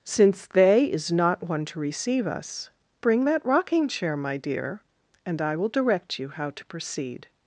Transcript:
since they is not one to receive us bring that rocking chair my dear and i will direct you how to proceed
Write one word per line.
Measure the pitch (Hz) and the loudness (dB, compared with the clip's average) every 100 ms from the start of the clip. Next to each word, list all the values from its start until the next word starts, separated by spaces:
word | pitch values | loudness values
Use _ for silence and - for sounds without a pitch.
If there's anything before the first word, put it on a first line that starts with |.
since | - - 202 190 - | -6 6 6 6 0
they | 190 185 214 | 4 6 6
is | 285 160 151 | 4 -2 0
not | 170 175 180 | 2 2 0
one | 170 156 | -4 -4
to | 151 165 | -4 -6
receive | 147 156 - 262 185 | -6 -6 -2 -2 -2
us | - - - - _ _ _ | -6 -10 -14 -16 _ _ _
bring | 240 226 | 0 2
that | 269 311 | 2 0
rocking | 247 285 359 330 285 | 2 0 2 0 0
chair | - 170 147 | -2 -4 -2
my | 143 139 | -4 -4
dear | 143 135 131 208 _ _ _ _ - | -4 -4 -4 -10 _ _ _ _ -8
and | 160 | -4
i | 151 156 | -2 -2
will | 214 | -2
direct | 269 254 185 - - | 0 2 0 -2 -10
you | 135 | -8
how | 147 147 | -6 -8
to | - - | -8 -14
proceed | 165 - - 131 - - _ | -12 -8 -8 -8 -10 -18 _